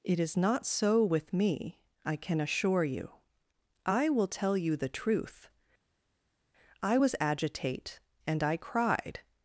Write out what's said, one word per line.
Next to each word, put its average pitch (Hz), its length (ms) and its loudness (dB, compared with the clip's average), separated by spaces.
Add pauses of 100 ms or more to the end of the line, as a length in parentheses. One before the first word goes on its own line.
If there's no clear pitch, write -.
"It 175 160 0
is 165 160 -2
not 196 300 0
so 220 380 2
with 165 300 0
me, 185 500 -2 (200)
I 156 120 -4
can 156 260 -2
assure 180 420 0
you. 131 280 -4 (760)
I 247 240 2
will 233 180 2
tell 196 300 -2
you 165 180 0
the 135 140 -4
truth. - 600 -4 (1300)
I 214 160 2
was 269 240 4
agitate, 147 800 -2 (260)
and 156 180 0
I 156 140 2
cried." - 640 -2 (240)